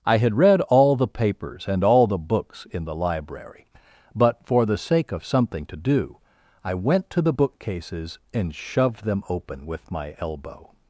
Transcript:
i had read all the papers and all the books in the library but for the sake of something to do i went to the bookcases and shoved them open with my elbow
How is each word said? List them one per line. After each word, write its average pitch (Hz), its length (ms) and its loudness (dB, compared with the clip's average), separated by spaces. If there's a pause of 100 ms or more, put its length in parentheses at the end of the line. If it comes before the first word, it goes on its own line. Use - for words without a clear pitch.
i 113 120 4
had 113 180 2
read 180 260 6
all 139 340 4
the 123 120 0
papers 101 600 -4
and 95 160 0
all 117 240 6
the 98 100 -2
books 90 540 -6
in 82 140 -6
the 78 100 -8
library 76 720 -8 (480)
but 117 300 2
for 123 200 2
the 104 120 0
sake - 340 -2
of 85 140 -8
something 117 400 0
to - 100 -14
do 113 420 -2 (460)
i 92 100 -4
went 127 380 0
to 175 100 0
the 160 120 0
bookcases 92 880 -4 (140)
and 90 220 -2
shoved 127 500 -2
them 101 240 -2
open 73 380 -6
with 82 260 -8
my 76 280 -8
elbow 76 560 -10 (140)